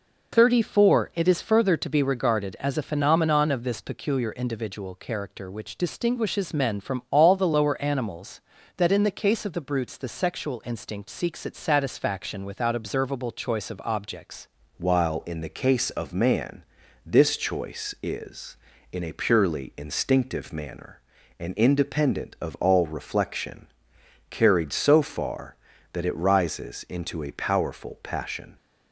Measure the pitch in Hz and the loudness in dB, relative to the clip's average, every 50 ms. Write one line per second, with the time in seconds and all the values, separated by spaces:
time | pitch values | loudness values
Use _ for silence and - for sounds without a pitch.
0 | _ _ _ _ _ _ - 233 233 247 240 240 208 - - 208 208 196 151 120 | _ _ _ _ _ _ 4 6 6 6 6 2 2 2 4 6 6 8 6 6
1 | 104 - _ 170 165 175 180 - - - 220 226 214 190 170 147 - 156 139 147 | 4 0 _ 0 2 2 2 2 2 2 4 4 4 4 2 0 0 0 0 2
2 | 139 135 135 117 135 123 113 107 98 98 92 - - 143 127 156 139 - 151 147 | 2 2 0 2 2 2 2 2 -2 -4 -6 -4 -4 -2 -2 -2 -4 -2 -2 0
3 | 143 143 160 170 165 160 151 147 147 156 139 120 120 127 117 - _ - 123 - | 2 4 4 4 4 4 4 2 4 2 0 -2 -2 -4 -6 -4 _ -10 -10 -6
4 | - 147 139 131 120 110 - - 123 120 117 107 117 101 - 107 98 92 92 _ | -4 -2 0 0 -2 -2 -4 -4 -4 -4 -4 -4 -6 -6 -6 -6 -8 -8 -8 _
5 | - - 117 104 101 - _ - 98 92 98 107 107 - - - 175 165 - - | -8 -6 -4 -4 -4 -6 _ -10 -10 -8 -8 -10 -10 -12 -4 -4 -4 -4 -4 -2
6 | - 240 247 226 233 196 - 208 185 - - 147 135 117 104 101 - - 131 123 | -2 -2 0 0 -2 -2 -2 -4 -4 -2 -2 0 0 0 0 -2 -4 -4 -6 -6
7 | _ _ - 147 160 175 196 185 190 170 156 151 147 147 143 - 143 147 143 139 | _ _ 4 6 6 6 6 4 2 2 2 2 2 2 0 -2 -2 -2 -2 -2
8 | 117 104 85 82 98 - - - _ _ _ - - _ _ - 175 170 196 202 | -2 -4 -6 -10 -12 -16 -18 -20 _ _ _ -20 -20 _ _ 0 2 2 4 4
9 | 202 208 - - - 202 226 - - 202 151 170 139 - 143 135 127 - - - | 2 0 0 0 0 0 0 0 -4 -6 -6 -6 -4 -2 -2 -2 -2 -2 -6 -8
10 | - 120 - - - - - - - 151 131 117 - 127 117 110 - - 110 101 | -8 -8 -4 -2 -2 -2 -2 -4 -6 -6 -6 -6 -6 -6 -8 -8 -6 -10 -10 -10
11 | 101 - - - 175 170 - - - 135 - - - - 151 147 139 131 - - | -10 -12 -6 -4 -4 -4 -4 -6 -10 -10 -10 -6 0 2 2 2 2 0 -6 -4
12 | - 107 98 95 - - - 101 98 98 98 - 123 120 117 117 110 104 - 135 | -4 -4 -4 -4 -8 -10 -8 -8 -8 -8 -6 -2 -2 0 0 -2 -4 -2 -2 -2
13 | 135 123 139 123 127 120 - - - - 113 107 - - 107 95 - - 110 104 | -2 -2 -4 -6 -6 -8 -6 -6 -4 -2 -2 -2 -4 -6 -10 -8 -4 -4 -4 -4
14 | 98 - - 85 - - - - - _ _ _ _ _ _ - 85 90 90 87 | -4 -8 -12 -12 -12 -16 -18 -18 -18 _ _ _ _ _ _ -2 2 4 4 4
15 | 85 80 80 80 - 87 85 82 80 80 - - - 131 135 117 - - - - | 4 2 0 -4 -4 -6 -6 -6 -6 -8 -6 0 2 2 2 2 0 -4 -4 -6
16 | 82 80 87 92 113 131 117 80 60 50 50 - - _ _ _ - _ _ _ | -6 -4 0 2 2 2 2 0 -2 -8 -12 -16 -20 _ _ _ -20 _ _ _
17 | _ 82 87 123 147 - - - - - 87 73 60 50 - - - - - _ | _ 4 6 6 6 6 2 -4 -4 -4 -4 -4 -4 -6 -8 -10 -10 -12 -10 _
18 | - 85 76 62 50 - 62 - - - - _ _ _ _ _ _ _ - 90 | -6 -6 -4 -6 -8 -12 -14 -16 -18 -18 -20 _ _ _ _ _ _ _ -6 -6
19 | 87 80 76 - - - 120 110 101 87 80 71 67 - _ - 73 76 - - | -6 -6 -6 -6 2 4 4 4 4 4 0 -2 -6 -8 _ -10 -10 -8 -6 -6
20 | - - 131 135 127 131 - 76 - - - 78 76 69 57 - - - - _ | 0 2 2 2 2 0 -4 -6 -6 -6 -8 -8 -6 -8 -12 -14 -16 -18 -20 _
21 | _ _ _ _ _ _ _ _ 87 87 92 101 113 131 143 135 135 - - 147 | _ _ _ _ _ _ _ _ -8 -6 0 2 4 4 4 4 0 0 0 0
22 | 151 135 101 76 65 - - _ - 82 73 - - 95 95 92 85 76 78 76 | 0 0 0 -2 -6 -8 -8 _ -8 -8 -4 0 2 4 4 4 4 0 -4 -8
23 | - - - 104 98 - - - - - - - - _ _ _ _ _ _ _ | -8 -2 -2 -2 -2 -2 -6 -8 -8 -8 -12 -14 -20 _ _ _ _ _ _ _
24 | _ - _ _ _ _ - - 117 107 95 87 82 73 - - - - 147 160 | _ -20 _ _ _ _ 0 4 6 6 6 4 2 -2 -6 0 4 6 6 6
25 | 143 - - 87 73 64 52 50 - - - _ _ _ _ _ _ _ - 87 | 4 0 -6 -6 -6 -4 -6 -8 -12 -16 -18 _ _ _ _ _ _ _ -8 -4
26 | 85 90 - - 87 95 98 95 90 - - - 64 60 - - - - 87 87 | -4 -4 -4 0 2 4 4 4 4 0 -4 -8 -10 -12 -12 -14 -12 -8 -8 -8
27 | 85 - - 82 73 71 - - - - 98 95 82 71 - - - - - _ | -6 -6 -6 -6 -8 -8 -8 -6 -2 0 0 0 0 -2 -6 -10 -12 -12 -12 _
28 | - - - 73 65 - - - - - 90 _ _ _ _ _ _ _ | -10 -6 -6 -6 -6 -8 -10 -12 -12 -16 -20 _ _ _ _ _ _ _